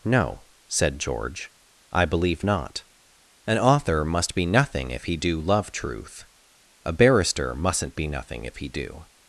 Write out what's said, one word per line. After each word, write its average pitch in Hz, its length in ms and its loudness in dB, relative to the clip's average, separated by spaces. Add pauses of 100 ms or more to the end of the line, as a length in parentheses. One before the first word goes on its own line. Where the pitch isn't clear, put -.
"No," 107 380 0 (260)
said 69 320 0
George, 60 520 -8 (400)
"I 90 140 4
believe 85 400 0
not. 95 400 -2 (640)
An 113 120 0
author 98 480 4
must 85 300 -2
be 90 100 0
nothing 85 460 0
if - 140 -8
he 85 120 -2
do 82 220 0
love 98 320 0
truth; - 540 -10 (600)
a 82 80 -2
barrister 82 600 4
mustn't 82 400 -2
be 76 120 -4
nothing 62 380 -8
if - 120 -12
he 71 100 -8
do." 73 380 -10 (220)